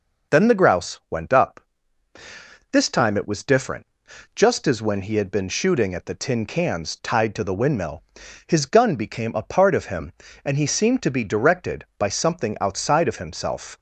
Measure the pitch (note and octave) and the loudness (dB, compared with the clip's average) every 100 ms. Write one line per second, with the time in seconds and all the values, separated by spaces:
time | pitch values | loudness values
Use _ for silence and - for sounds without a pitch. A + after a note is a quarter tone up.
0 | _ _ _ D3 A3+ G#3 D#3 F2+ - - | _ _ _ 4 4 6 4 4 -2 -16
1 | _ E2 E2 B2+ G#2+ - _ _ _ _ | _ -8 2 4 4 -2 _ _ _ _
2 | _ - - - - - _ C#4 - - | _ -20 -20 -20 -20 -20 _ 0 2 2
3 | A2+ G2+ - G2+ - C3 - C2+ _ _ | 2 0 -4 -8 2 2 2 -10 _ _
4 | _ - - - G#3 A#3+ E3 A2 A2 G2+ | _ -20 -18 2 2 4 -2 0 0 -2
5 | G2 G#2+ G2 G#2 F#2 - F#3+ D#3+ G2 F2 | -2 -2 0 -2 -2 -2 0 2 0 -2
6 | - F2+ - A#2+ G2+ D#3+ E3 F2 D#2+ - | -8 -8 -4 -4 -4 -4 -2 -4 -6 -10
7 | - A#2+ A2 G#2 G2 F#2 C3+ B2 D#2+ D2 | -2 0 0 -2 -4 -2 0 0 -4 -8
8 | _ - - - - E3 C#3 G#3+ B3 B2 | _ -20 -20 -20 -2 -2 4 4 4 0
9 | G#2 - A2+ A2 - - G3 C3 - F2 | -6 -4 -4 -4 -2 2 4 2 -2 -8
10 | D2+ _ - - - C#3+ C#3+ - G#3+ B3+ | -8 _ -20 -10 -4 -2 -2 0 0 0
11 | D#3 C3 G2+ G#2+ C3+ F3+ - C#2+ - _ | -2 -4 -2 2 2 2 -4 -8 -12 _
12 | G2+ - E3 F3 A2 - G2 - - D3+ | -4 0 -2 -2 -6 -2 -4 -4 0 2
13 | D#3 - E2 - E2 B1+ - - | 0 -4 -12 -8 -6 -8 -12 -18